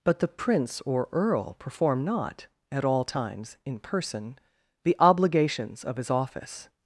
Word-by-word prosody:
"But 170 Hz, -, +3 dB
the 175 Hz, -, +2 dB
prince 170 Hz, -, -1 dB
or 130 Hz, -2 st, -1 dB
earl 200 Hz, +8 st, 0 dB
perform 135 Hz, -1 st, 0 dB
not, 225 Hz, +7 st, -4 dB, 0.2 s
at 140 Hz, -1 st, -3 dB
all 130 Hz, -1 st, +2 dB
times, 115 Hz, -4 st, -6 dB
in 130 Hz, -5 st, -7 dB
person, 125 Hz, -, -5 dB, 0.4 s
the 175 Hz, +1 st, +3 dB
obligations 165 Hz, -, +4 dB
of 125 Hz, 0 st, -6 dB
his 130 Hz, -2 st, -6 dB
office. 130 Hz, 0 st, -3 dB
135 Hz, 150 wpm, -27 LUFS, 125-175 Hz, 0.4 s, obligations